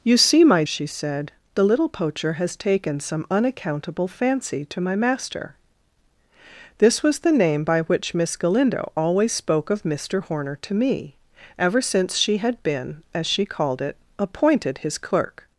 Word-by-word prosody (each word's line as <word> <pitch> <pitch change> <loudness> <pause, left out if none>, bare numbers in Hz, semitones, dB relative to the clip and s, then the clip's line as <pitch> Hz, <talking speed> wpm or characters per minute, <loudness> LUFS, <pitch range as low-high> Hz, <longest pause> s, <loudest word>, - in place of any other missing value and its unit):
"You 240 0 +5
see, 305 +7 +9
my," 265 - +7
she 150 0 -3
said, 145 0 -6 0.2
"the 200 - +3
little 235 +11 +4
poacher 160 - -3
has 175 +1 -4
taken 195 -8 -1
some 155 +2 -5
unaccountable 180 - -2
fancy 250 - -2
to 180 +4 -8
my 185 +1 -1
master." 250 +4 -2 1.2
(This 225 +5 +5
was 300 -1 +2
the 335 - +2
name 160 - +3
by 165 0 +2
which 160 - -2
Miss 170 -1 0
Galindo 215 +6 +1
always 190 +8 +2
spoke 155 +1 -1
of 205 -1 -2
Mister 165 +5 -3
Horner 145 -4 -6
to 200 - -7
me, 225 - -1 0.4
ever 180 +9 +2
since 190 -6 0
she 210 0 +3
had 235 +2 -3
been, 150 +1 -4
as 165 -1 -3
she 200 - +2
called 135 -8 -3
it, 140 - -5 0.2
appointed 205 - +1
his 155 -1 -4
clerk.) - - -3
180 Hz, 165 wpm, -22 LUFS, 155-230 Hz, 1.2 s, see